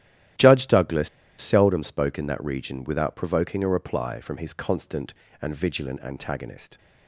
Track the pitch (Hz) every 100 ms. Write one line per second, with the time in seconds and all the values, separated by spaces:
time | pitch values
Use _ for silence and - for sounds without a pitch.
0 | _ _ _ - 131 131 - 104 85 78
1 | 78 _ _ - - 104 101 87 73 -
2 | 71 - 73 67 73 67 - 67 65 73
3 | 78 - 85 85 85 98 95 92 - 69
4 | 60 57 - 73 78 - - 90 - 76
5 | 65 - _ _ 76 71 90 - 69 67
6 | 62 67 - 69 57 50 - - _ _